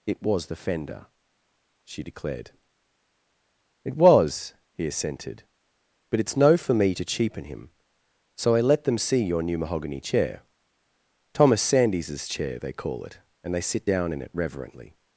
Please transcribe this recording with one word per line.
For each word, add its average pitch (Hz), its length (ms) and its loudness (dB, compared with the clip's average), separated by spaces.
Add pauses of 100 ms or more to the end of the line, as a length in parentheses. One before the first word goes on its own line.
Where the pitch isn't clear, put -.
"It 101 160 -4
was 98 240 0
the 82 80 -8
fender," 78 520 -6 (760)
she - 180 -14
declared. 67 500 -10 (1300)
"It 127 100 -8
was," 143 600 6 (180)
he 82 140 -4
assented, 69 560 -8 (680)
"but 110 100 0
it's 107 180 -4
no 143 200 6
for - 160 -2
me 98 220 4
to 90 100 -6
cheapen - 400 -4
him, 62 260 -14 (640)
so 117 200 2
I 117 60 2
let 139 240 2
them 120 120 2
see 123 260 0
your 85 200 0
new 85 160 -2
mahogany 76 420 -4
chair. 76 400 -2 (920)
'Thomas 135 280 6
Sandys's 90 680 0
chair,' 65 320 -6
they 67 140 -8
call 62 320 -8
it, - 140 -18 (240)
and 87 100 -4
they 90 80 -2
sit - 260 -4
down 90 280 0
in 69 100 -6
it - 100 -12
reverently. 67 600 -8 (220)